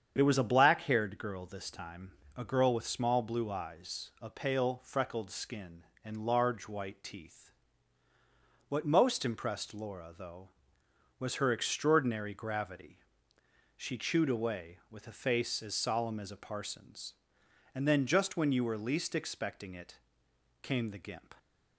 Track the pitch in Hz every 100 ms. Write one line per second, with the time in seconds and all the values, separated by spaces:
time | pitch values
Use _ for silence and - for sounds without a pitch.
0 | _ - 139 135 107 123 143 165 - 120
1 | 104 90 107 95 90 98 - - 85 87
2 | 92 - - - 110 131 131 117 - -
3 | 120 123 110 117 110 98 82 82 92 -
4 | - _ 110 - 139 131 127 123 - 139
5 | 123 117 101 - - 110 92 85 - _
6 | 110 107 110 120 123 113 - 104 98 -
7 | - 101 78 - - _ _ _ _ _
8 | _ _ _ _ _ _ _ 147 147 147
9 | 254 - 123 113 120 104 - 104 107 95
10 | 82 85 90 87 95 _ _ _ _ _
11 | _ _ 127 - 131 113 - - 147 156
12 | 127 110 104 101 110 107 98 87 80 -
13 | _ _ _ _ _ _ _ _ - 120
14 | - 165 151 117 113 101 82 92 _ 107
15 | - - 131 120 117 - 110 - - 113
16 | 117 107 95 98 - 104 101 - - 107
17 | - _ _ _ _ _ _ - 143 143
18 | 123 175 190 - 151 127 117 110 110 151
19 | - 160 - - 104 - 95 90 87 -
20 | _ _ _ _ _ _ - 131 113 98
21 | 92 85 _ - _ _ _